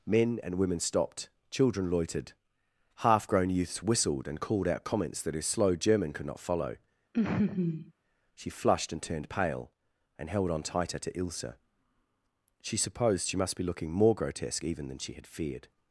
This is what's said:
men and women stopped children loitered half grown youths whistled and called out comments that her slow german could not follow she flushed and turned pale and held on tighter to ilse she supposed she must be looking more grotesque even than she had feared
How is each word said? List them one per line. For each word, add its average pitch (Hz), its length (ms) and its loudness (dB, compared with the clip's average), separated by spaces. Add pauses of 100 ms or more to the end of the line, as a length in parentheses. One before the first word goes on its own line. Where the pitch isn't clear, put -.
men 113 360 4
and 90 160 -4
women 90 220 2
stopped - 500 -2 (220)
children 98 380 2
loitered 82 440 -2 (640)
half 110 320 6
grown 92 220 4
youths 90 340 -2
whistled 87 440 0
and 73 120 -6
called 98 280 0
out - 160 0
comments - 380 -2
that 78 140 -4
her 78 60 -2
slow 98 340 2
german 90 380 2
could 73 120 -8
not 71 140 -8
follow 73 380 -2 (1600)
she - 140 -10
flushed - 440 2
and 80 80 -8
turned 76 280 -6
pale 69 420 -2 (480)
and 80 100 -8
held 92 220 0
on 78 120 -2
tighter 85 360 -2
to - 200 -8
ilse 90 260 -6 (1160)
she - 140 -4
supposed 104 520 2
she - 80 -2
must 92 200 0
be 95 60 -4
looking 85 280 -4
more 107 240 8
grotesque - 480 -4
even 76 260 -4
than 67 100 -10
she - 140 -10
had - 140 -16
feared 67 420 -8 (220)